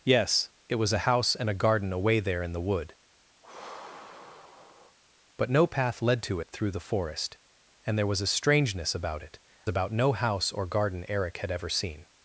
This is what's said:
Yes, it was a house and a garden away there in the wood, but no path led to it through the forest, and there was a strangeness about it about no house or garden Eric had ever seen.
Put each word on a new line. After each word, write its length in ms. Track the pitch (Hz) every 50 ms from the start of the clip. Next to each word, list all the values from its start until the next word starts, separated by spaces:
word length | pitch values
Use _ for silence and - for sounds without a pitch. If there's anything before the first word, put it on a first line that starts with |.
| _
Yes, 460 | 127 127 120 104 - - - - - _ _ _
it 80 | - 123
was 180 | 110 110 98 110
a 120 | 101 -
house 300 | 131 123 123 120 - -
and 140 | - 127 107
a 60 | 101
garden 380 | 92 - 110 110 107 98 95 92
away 260 | 92 92 110 113 110
there 220 | 92 98 90 87
in 120 | 87 85 87
the 80 | 85
wood, 340 | 85 98 101 87 73 - - _ _ _ _ _ _ _ _ _ - - - - - - - - - - - - - - - - - - - - - - - - - - - - - - _ _ _ _ _ _ _ _ _ -
but 120 | 113 120
no 160 | 127 147 170
path 360 | 170 - 139 131 123 - -
led 200 | 117 117 123 117 -
to 160 | - 98
it 120 | 85 80 _
through 220 | - - 110 101
the 80 | 87 85
forest, 580 | - - 117 101 87 78 78 - - - - _ _ _ _ _ _ _ _ _ _
and 120 | - 107
there 100 | 107 104
was 140 | 101 104 90
a 60 | 101
strangeness 680 | 92 - - - 147 147 147 147 117 95 92 82 - -
about 260 | 90 82 82 78 76
it 160 | - - - - _ _ _ _ _
about 240 | 107 87 95 92 98
no 200 | 110 110 127 143 127
house 380 | 95 120 113 101 95 - -
or 140 | - - 95
garden 400 | 90 - 107 104 101 92 90 87
Eric 300 | - 104 101 92 85 -
had 140 | - - 92
ever 180 | 87 85 87 85
seen. 380 | - - - 87 76 78 82 _ _ _